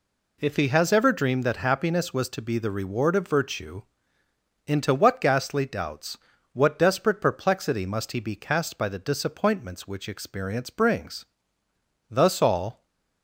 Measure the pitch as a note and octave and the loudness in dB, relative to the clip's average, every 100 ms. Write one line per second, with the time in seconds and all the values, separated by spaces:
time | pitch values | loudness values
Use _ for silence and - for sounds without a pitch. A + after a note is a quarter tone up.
0 | _ _ _ _ D3 D3+ C#3+ D#3 F3 G#3+ | _ _ _ _ -2 0 2 4 4 4
1 | C4 G3+ C3+ C3 B2 A2+ C3 C3+ E3+ F3 | 4 2 0 2 0 0 0 0 0 -2
2 | - C3 B2 - A#2 A#2 G#2+ G2 F#2+ G#2 | -2 -2 -4 -6 -4 -2 -2 -4 -4 0
3 | D3+ F#3+ F3 D3 C#3 - D#2 E2 _ _ | 0 0 0 0 0 -8 -10 -14 _ _
4 | _ _ _ _ _ _ - D3+ C#3+ C#3 | _ _ _ _ _ _ -2 0 2 4
5 | A3 - D3 C3+ - C#3+ C3+ G2+ D#2+ D2+ | 4 4 2 2 0 -4 -4 -6 -8 -8
6 | - - _ _ _ A#2+ D3 D3 F3 F#3 | -14 -16 _ _ _ 2 2 4 2 2
7 | A3 G3 D3 - F#3+ F#3+ - A2+ F#2 A2 | -2 0 -2 0 -2 0 -2 -4 -2 -4
8 | - B2 A2+ G2+ - D#3 D#3+ - G#2 F#2+ | -4 -6 -6 -10 -2 -2 -2 -4 -4 -4
9 | - C#3+ D3+ - G#3 G3+ A#2+ F2+ - G2 | -4 -4 -4 0 0 0 -6 -12 -10 -10
10 | - G2+ - G2 F#2+ A2+ - - A3+ D#3 | -10 -12 -10 -8 -4 -4 -8 0 0 0
11 | - - - _ _ _ _ _ _ _ | -6 -16 -18 _ _ _ _ _ _ _
12 | _ A2+ F3 - C3 F2+ G2+ - _ _ | _ 2 2 4 2 2 -2 -10 _ _
13 | _ _ | _ _